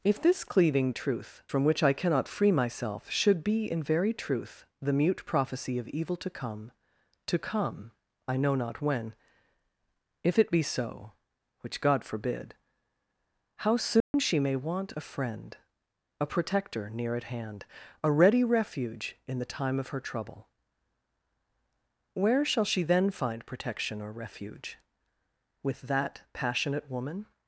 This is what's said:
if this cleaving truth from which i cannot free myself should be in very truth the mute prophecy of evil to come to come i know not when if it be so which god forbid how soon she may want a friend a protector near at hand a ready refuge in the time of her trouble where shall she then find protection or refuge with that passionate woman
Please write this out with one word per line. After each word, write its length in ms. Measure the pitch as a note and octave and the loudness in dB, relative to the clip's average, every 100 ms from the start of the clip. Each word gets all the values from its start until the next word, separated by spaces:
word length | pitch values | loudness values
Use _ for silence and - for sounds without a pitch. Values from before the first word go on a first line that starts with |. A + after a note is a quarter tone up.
if 180 | G3 G3+ | 2 4
this 220 | E4 F#4+ | 4 2
cleaving 480 | - - E3+ C3+ C3 | 2 4 4 4 2
truth 540 | A#2+ - A2+ G#2+ - - | 0 -2 -2 -6 -18 -2
from 180 | C#3 | 2
which 180 | C#3+ D#3 | 2 4
i 120 | D3 | 2
cannot 340 | C#3 F#3 D3 - | 4 2 2 0
free 240 | - G#3 | 2 4
myself 580 | D#3+ A#2+ - A#2 G#2 - | 4 0 -2 -6 -6 -6
should 320 | - G#3 F#3 | 2 4 4
be 280 | F3 A3 G#3+ | 2 -2 0
in 120 | E3 | -4
very 300 | C#3+ D#3+ G3+ | 0 2 2
truth 540 | A3+ - B2 A2 - _ _ | -2 -2 -2 -2 -16 _ _
the 120 | C#3 | 0
mute 320 | C#3 D#3 - | 2 2 2
prophecy 540 | - D#3 C3 - - B2 | 0 0 0 -4 -4 -4
of 100 | A2 | -4
evil 280 | D3+ D#3 F3 | -6 -4 -4
to 100 | F3+ | -6
come 440 | - A#2+ G#2+ G#2+ _ _ _ _ _ - | -6 -8 -8 -12 _ _ _ _ _ -4
to 120 | E3 | -4
come 520 | - G#3+ C3 - A2 _ _ _ - | -2 -2 -2 -4 -14 _ _ _ -4
i 80 | C3 | 0
know 180 | C#3+ | 2
not 280 | C3+ A#2+ - | 2 -2 -2
when 340 | D3 C3 A2+ - _ _ _ _ _ _ _ _ _ _ | 0 0 -4 -12 _ _ _ _ _ _ _ _ _ _
if 160 | - - | 2 4
it 120 | G#3+ | 4
be 120 | E3+ | 2
so 520 | D3+ - A#2 - G#2+ _ _ _ _ _ | 0 -2 -4 -8 -16 _ _ _ _ _
which 180 | A#2+ - | -10 0
god 240 | C#3+ C3+ | 2 2
forbid 520 | - G#2+ B2 B2 - - _ _ _ _ _ _ _ _ _ - | 0 -4 -4 -6 -10 -18 _ _ _ _ _ _ _ _ _ -2
how 180 | G#3+ A#3 | 2 2
soon 420 | - A3+ - C#4+ | 4 2 4 -2
she 180 | - D#3+ | 2 2
may 160 | C#3 | 2
want 380 | C3+ D3 F3+ G3 D#3 | 0 -2 -4 -6 -10
a 40 | |
friend 580 | - - B2+ G#2+ A2+ - _ _ _ _ _ _ | -10 -4 -4 -4 -12 -18 _ _ _ _ _ _
a 60 | D3 | -2
protector 640 | F3+ E3 G3 - A#2 G#2 | -2 0 -2 -2 -8 -6
near 240 | A2+ A#2 | -4 -2
at 160 | A#2+ - | -4 -4
hand 340 | B2 A2 G#2 - - - - | -8 -8 -10 -14 -20 -20 -2
a 80 | D#3 | 0
ready 340 | D3 F3+ B3 | 8 8 8
refuge 720 | A#3+ A#3 G#3+ - A#2 G#2+ - - - | 4 2 0 -4 -6 -6 -12 -12 -6
in 100 | B2+ | -6
the 80 | B2 | -4
time 320 | - C3+ C3+ | -2 -2 0
of 120 | C3 | -2
her 100 | C#3 | -6
trouble 480 | - A#2+ G2+ - - _ _ _ _ _ _ _ _ _ _ _ _ _ _ _ _ | -6 -6 -6 -12 -20 _ _ _ _ _ _ _ _ _ _ _ _ _ _ _ _
where 300 | - G3+ C4 | 0 4 4
shall 200 | D4 - | 2 2
she 180 | G#3 F#3 | 2 0
then 300 | D#3 F3+ G3 | 2 4 4
find 340 | - B2+ A2+ - | 0 -4 -4 -10
protection 560 | B2+ B2+ G#2+ - G#2+ | -8 -6 -6 -6 -6
or 100 | G#2 | -8
refuge 640 | A2 A2 - G2+ - - - _ _ _ _ _ _ _ _ | -10 -12 -10 -12 -10 -16 -16 _ _ _ _ _ _ _ _
with 200 | C#3 C3 | -4 -4
that 420 | A#2+ C3+ C#3 - _ | -2 -2 -2 -8 _
passionate 560 | - B2+ B2 C#3+ C#3+ C3+ | -4 -2 -2 -2 -4 -4
woman 380 | B2+ C3 F#3 G#3+ _ | -6 -6 -8 -12 _